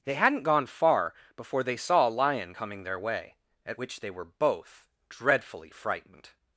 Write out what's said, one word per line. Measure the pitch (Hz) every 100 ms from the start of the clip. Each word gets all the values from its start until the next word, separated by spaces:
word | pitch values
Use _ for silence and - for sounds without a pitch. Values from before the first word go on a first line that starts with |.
They | -
hadn't | 139 233 285
gone | 147 151
far | 127 - 165 120 85 - -
before | - 117 135
they | 123 120
saw | - 180 123
a | 113
Lion | 139 135 101
coming | - 107 101
their | 90 92
way, | 107 104 - _ _ _ -
at |
which | 117 127 -
they | 104
were | 90
both | 85 _ 151 90 - - _ _ _
dreadfully | - 123 139 - 90 80
frightened. | - 107 87 _ 78 - _ _